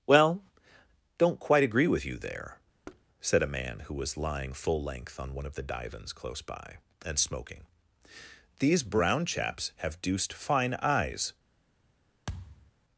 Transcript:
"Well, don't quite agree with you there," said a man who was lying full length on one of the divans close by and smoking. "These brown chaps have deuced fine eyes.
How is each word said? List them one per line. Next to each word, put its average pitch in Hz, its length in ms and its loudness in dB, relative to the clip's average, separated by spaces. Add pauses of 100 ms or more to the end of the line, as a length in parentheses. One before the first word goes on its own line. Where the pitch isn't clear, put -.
"Well, 156 380 8 (720)
don't 170 220 4
quite 147 240 6
agree 120 240 4
with - 180 2
you 64 120 -6
there," - 420 -10 (600)
said - 220 4
a 76 40 2
man 65 340 -6
who - 140 -10
was 67 220 -4
lying 71 380 -4
full 78 280 0
length 65 380 -8
on 67 140 -8
one 71 120 -6
of 71 100 -10
the 69 60 -6
divans 58 500 -10
close - 300 -10
by - 360 -12 (260)
and 80 160 -4
smoking. - 460 -6 (960)
"These 156 240 4
brown 101 420 2
chaps - 520 -4
have 80 240 -6
deuced 95 300 0
fine 127 440 0
eyes. 92 580 0 (1600)